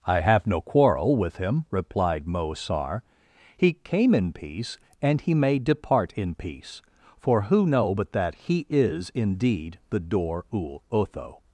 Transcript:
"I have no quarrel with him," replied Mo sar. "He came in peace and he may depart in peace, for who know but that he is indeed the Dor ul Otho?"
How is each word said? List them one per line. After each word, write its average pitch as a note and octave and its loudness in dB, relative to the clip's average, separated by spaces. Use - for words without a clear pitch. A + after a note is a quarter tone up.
"I F2+ 2
have G#2 4
no F2+ 0
quarrel B2 4
with F2+ -2
him," A#2 -2
replied F2 -2
Mo E2+ -4
sar. D#2 -6
"He F3 4
came A3 0
in F#2 0
peace E2 -12
and C#3+ 2
he E3 0
may C#3 2
depart C3 0
in F2+ -4
peace, - -12
for A#2 2
who F#3+ 2
know A#2 2
but G2 -4
that F2+ -2
he E3+ -4
is D3 0
indeed G2 -2
the A2 -2
Dor E2+ -2
ul D2+ -6
Otho?" F2+ -4